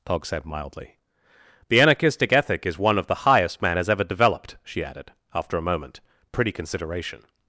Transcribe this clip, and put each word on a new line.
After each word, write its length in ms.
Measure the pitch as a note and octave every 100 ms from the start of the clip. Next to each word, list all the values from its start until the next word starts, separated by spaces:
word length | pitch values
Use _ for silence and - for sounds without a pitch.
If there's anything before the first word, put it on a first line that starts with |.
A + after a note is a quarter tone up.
Tog 200 | - F2
said 200 | - E2
mildly, 520 | D2+ D2+ C#2+ - B1 _ _ _ _ _ _ _ _
"The 100 | A2+
anarchistic 540 | D3+ C#3+ D#3+ - A2+
ethic 320 | C3 - F2+
is 120 | F#2 D#2+
one 200 | G#2+ G2+
of 100 | -
the 160 | F#2
highest 380 | - B2+ F2 -
man 160 | F#2 F2
has 120 | F2+
ever 140 | G2+
developed." 540 | F2+ F#2 A#2 F2+ - -
She 200 | - -
added, 280 | D2+ - - _ _
after 240 | E2+ - E2+
a 40 |
moment 380 | E2+ E2+ C#2 - _ _ _
pretty 200 | - A2+
consideration. 720 | - E2 F2 D#2+ F2 - A1+ A1+ _